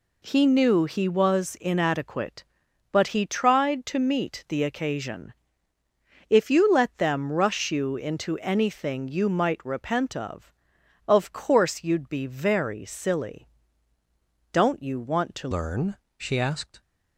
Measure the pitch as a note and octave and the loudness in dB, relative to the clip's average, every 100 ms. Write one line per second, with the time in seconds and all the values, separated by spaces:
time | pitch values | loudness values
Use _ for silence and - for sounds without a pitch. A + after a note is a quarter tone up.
0 | _ _ - C#4 C#4+ C4 C4 F#3 D#3 - | _ _ -2 4 4 6 6 4 2 0
1 | F#3+ F3+ F#3+ F#3+ F3+ - F3+ F3+ E3 D#3 | -2 2 2 2 -2 -8 -4 0 0 0
2 | D3 C3 G2+ - _ _ _ _ _ G3+ | -4 -6 -8 -10 _ _ _ _ _ 2
3 | F#3+ A3 G3+ - B3+ C4 C#4+ C#4+ - C#4 | 2 0 -4 0 2 4 2 -4 -4 -2
4 | B3+ C#4 F3+ - - D3+ D3 - D#3 D3 | 0 0 -4 -10 -6 -2 -2 -2 -6 -4
5 | C3 G2 B1+ - _ _ _ _ _ _ | -6 -10 -14 -20 _ _ _ _ _ _
6 | _ _ _ A3 - C#4+ G#4+ D#4 A#3+ - | _ _ _ 4 6 4 6 4 2 0
7 | D#3+ C#3+ C#3 D#3 G3+ - - D3+ C3+ C3+ | 0 0 -2 0 0 0 -4 -2 -2 -4
8 | D3 D#3 - D#3+ F3+ G3 G#3+ - D3 C3 | -6 -6 -6 -6 -2 0 0 -2 -6 -6
9 | C3 D#3 G#3 F3+ E3+ D#3+ B2+ C3+ - C#3+ | -6 -2 0 0 0 -2 -6 -8 -4 -2
10 | C4 C3+ G#2+ - _ _ _ _ _ _ | -2 -6 -10 -12 _ _ _ _ _ _
11 | - G#3 - - - B3+ F3 - E3 E3 | 4 4 4 -12 2 4 4 -2 -2 -2
12 | C3+ C#3+ C3+ C3 F#3 G#3 B2+ G#2+ - - | -2 -8 -8 -2 0 0 -2 -6 -12 -6
13 | F#3+ E3+ A2 - _ _ _ _ _ _ | -2 -2 -4 -12 _ _ _ _ _ _
14 | _ _ _ _ _ E3 A3+ - C3+ C3 | _ _ _ _ _ 2 2 0 -6 -6
15 | A#2+ E3 F3 - C3+ F2 D#2+ F#2 F#3 - | -2 -2 -4 -8 -6 -4 -2 -2 -4 -6
16 | _ _ - B2+ B2+ D#3 - - _ _ | _ _ -4 -2 -2 -4 -10 -20 _ _
17 | _ | _